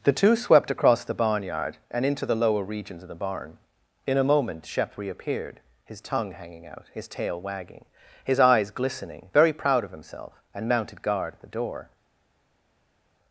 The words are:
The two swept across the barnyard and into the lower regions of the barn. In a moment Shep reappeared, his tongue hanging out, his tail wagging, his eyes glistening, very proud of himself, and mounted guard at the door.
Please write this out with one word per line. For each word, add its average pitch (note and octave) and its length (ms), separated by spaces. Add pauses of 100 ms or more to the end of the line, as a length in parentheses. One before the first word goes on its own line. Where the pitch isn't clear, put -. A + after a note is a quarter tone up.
The C#3 100
two G#3+ 220
swept D#3+ 360
across B2 320
the A2+ 100
barnyard F#2+ 640 (140)
and A#2+ 120
into C#3 220
the A2+ 100
lower A2 280
regions G2 400
of E2+ 60
the E2+ 120
barn. F2+ 380 (480)
In C3+ 100
a C3+ 60
moment C3 420
Shep - 340
reappeared, G2+ 640 (240)
his G#2+ 160
tongue A2 320
hanging F2 340
out, - 280
his A2 160
tail F#2 320
wagging, F2+ 420 (400)
his C3 160
eyes A#2+ 320
glistening, F#2 600
very D#3 180
proud C3+ 320
of F#2 80
himself, - 500 (140)
and G#2+ 140
mounted A2+ 320
guard F#2 320
at - 80
the - 60
door. G#2+ 420 (1400)